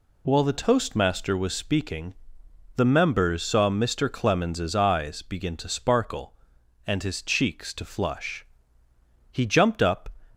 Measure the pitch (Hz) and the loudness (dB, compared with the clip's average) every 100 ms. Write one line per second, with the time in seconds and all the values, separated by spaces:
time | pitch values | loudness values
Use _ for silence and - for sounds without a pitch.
0 | _ _ 131 139 143 139 - 254 - 113 | _ _ 2 2 2 0 2 2 2 2
1 | 92 90 - 95 92 - - 151 147 80 | 2 2 -2 -2 -2 -4 -2 -2 -2 -10
2 | 87 - - - - - - - 123 143 | -10 -14 -20 -20 -20 -20 -8 2 4 6
3 | 175 101 87 85 - 110 104 101 120 - | 4 4 2 0 0 2 2 2 -2 -2
4 | 131 - 113 92 85 82 82 104 101 85 | -4 0 0 0 -2 -4 -4 0 2 0
5 | 76 - - 92 87 82 - - - 123 | -4 -12 -12 -8 -6 -8 -8 -4 2 2
6 | - 76 - _ _ _ _ _ - 98 | 0 -10 -12 _ _ _ _ _ -4 -2
7 | 98 - - - 123 - - - - - | -2 -6 -4 -2 -2 -4 -14 -12 -10 -4
8 | 85 67 - - - _ _ _ _ _ | -4 -4 -10 -12 -18 _ _ _ _ _
9 | _ _ _ - 117 156 214 - 95 92 | _ _ _ -4 2 4 4 4 2 2
10 | - - - | -8 -16 -20